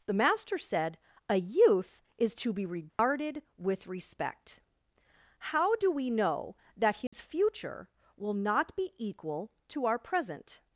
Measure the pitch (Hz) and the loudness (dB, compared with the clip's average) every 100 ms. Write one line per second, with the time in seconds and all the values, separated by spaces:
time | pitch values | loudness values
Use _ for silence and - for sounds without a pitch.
0 | - 196 269 427 - 370 - 180 160 165 | 0 2 4 2 -2 -6 -2 -2 -2 -6
1 | _ _ - 196 180 285 466 190 - - | _ _ -2 0 2 6 6 6 0 -16
2 | _ - 226 - 240 202 185 175 156 - | _ -2 -2 0 -4 -2 -4 -6 -6 0
3 | 240 277 302 294 _ - 180 190 185 185 | 2 2 -4 -8 _ -4 -2 -2 -6 -8
4 | - - 147 - - - _ _ _ _ | -8 -4 -6 -6 -18 -18 _ _ _ _
5 | _ _ _ _ - 311 359 453 392 285 | _ _ _ _ -2 2 2 4 2 2
6 | 254 220 190 139 - - _ - 220 - | 0 2 2 0 -6 -14 _ 2 2 2
7 | 254 - - 311 415 - 143 - 180 _ | -8 -10 -8 0 0 0 -10 -10 -14 _
8 | _ _ 208 208 202 220 330 - 381 - | _ _ -4 -2 2 0 0 -4 -6 -4
9 | 214 - 156 151 214 _ _ 294 233 240 | -8 -6 -6 -6 -8 _ _ -2 0 -2
10 | - 370 220 143 - - _ | -2 -4 -2 -8 -12 -20 _